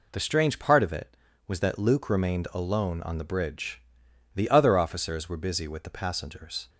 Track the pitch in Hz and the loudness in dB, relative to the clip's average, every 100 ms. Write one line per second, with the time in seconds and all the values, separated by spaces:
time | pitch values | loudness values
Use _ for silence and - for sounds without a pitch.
0 | _ 101 - 156 156 - - 147 90 80 | _ -8 0 2 2 0 4 6 6 -2
1 | - _ _ _ - 92 98 - 107 139 | -8 _ _ _ -6 0 0 2 2 2
2 | - 98 92 90 85 92 90 107 98 85 | 2 0 2 -2 -4 -6 -2 -2 -2 -4
3 | - 82 78 92 80 73 - - _ _ | -6 -6 -4 -2 -4 -6 -12 -12 _ _
4 | _ _ _ - 107 143 139 92 82 90 | _ _ _ -4 4 6 6 4 2 -4
5 | - 80 78 82 92 85 78 78 - - | -6 -6 -6 -6 -4 -4 -6 -8 -10 -8
6 | 92 85 76 - 76 - - | -6 -6 -10 -14 -12 -12 -12